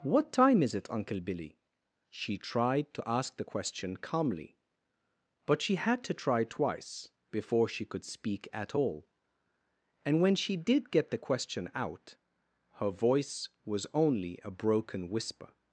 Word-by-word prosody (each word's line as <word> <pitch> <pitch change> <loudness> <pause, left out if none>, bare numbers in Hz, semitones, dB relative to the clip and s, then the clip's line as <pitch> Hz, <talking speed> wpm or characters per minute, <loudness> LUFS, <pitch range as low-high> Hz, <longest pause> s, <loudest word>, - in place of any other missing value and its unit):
"What 300 +3 +3
time 255 - +8
is 125 - +1
it, 100 - -4
Uncle 105 -2 -3
Billy?" 85 -4 -7 0.5
She 100 - -4
tried 130 +8 0
to - - -6
ask 120 +3 -1
the - - -5
question 95 0 -5
calmly, 155 - -2 0.9
but 150 +1 +3
she 200 - +2
had 240 +6 +1
to - - -1
try 120 -5 +2
twice 115 - -3 0.2
before 115 +1 +2
she - - -5
could - - -8
speak 100 -2 -6
at - - -6
all 75 0 0 1.0
and 155 +3 +4
when 190 +1 +7
she 195 +1 0
did 250 - +2
get 160 -4 +3
the - - 0
question - - -2
out, - - -6 0.6
her 100 - -1
voice 130 +9 +1 0.2
was 105 -2 -2
only 125 - +2
a 105 - -8
broken 100 -2 0
whisper. 110 +2 -5
120 Hz, 155 wpm, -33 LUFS, 100-160 Hz, 1.0 s, time